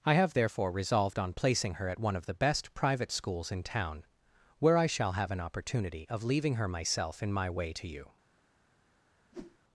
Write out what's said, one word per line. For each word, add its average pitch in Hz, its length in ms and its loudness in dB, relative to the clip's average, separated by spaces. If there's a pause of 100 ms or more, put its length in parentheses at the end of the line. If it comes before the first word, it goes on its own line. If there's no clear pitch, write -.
I 151 120 6
have 180 180 6
therefore 110 380 2
resolved 98 480 2
on 92 140 -2
placing 113 420 0
her 95 120 -4
at 92 120 -4
one 107 160 0
of 87 100 -6
the 98 80 -6
best - 400 0
private 135 380 0
schools 87 400 -4
in 92 100 -4
town, 80 420 -4 (540)
where 165 200 6
I 165 100 4
shall 107 240 0
have 92 180 0
an 95 120 -2
opportunity 85 680 -4
of 107 140 -4
leaving 139 320 0
her 113 120 0
myself 87 540 -2
in 101 100 0
my 95 200 0
way 87 200 -2
to - 160 -8
you. 71 240 -12 (1600)